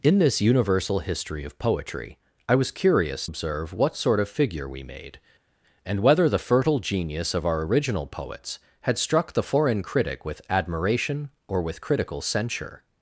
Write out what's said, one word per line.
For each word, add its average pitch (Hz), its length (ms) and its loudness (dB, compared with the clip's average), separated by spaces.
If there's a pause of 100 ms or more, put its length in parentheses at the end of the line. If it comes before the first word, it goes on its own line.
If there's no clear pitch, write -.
In 175 140 6
this 160 240 4
universal 101 560 4
history 80 460 -4
of - 160 -10
poetry, 73 580 -4 (320)
I 123 60 6
was 135 160 0
curious 87 560 2
observe 78 480 -6
what 123 240 0
sort 110 220 2
of 101 100 0
figure 80 400 -2
we 67 140 -10
made, 67 360 -14 (640)
and 104 160 -2
whether 151 300 6
the 98 100 2
fertile 131 400 4
genius 85 540 -2
of 82 120 -2
our 80 180 0
original 98 440 0
poets - 500 -12 (240)
had 123 160 0
struck - 360 0
the 110 100 0
foreign 131 380 2
critic 82 420 -2
with 78 260 -6
admiration 95 800 0 (200)
or 92 120 0
with 82 200 -4
critical 120 400 -2
censure. - 600 -4 (180)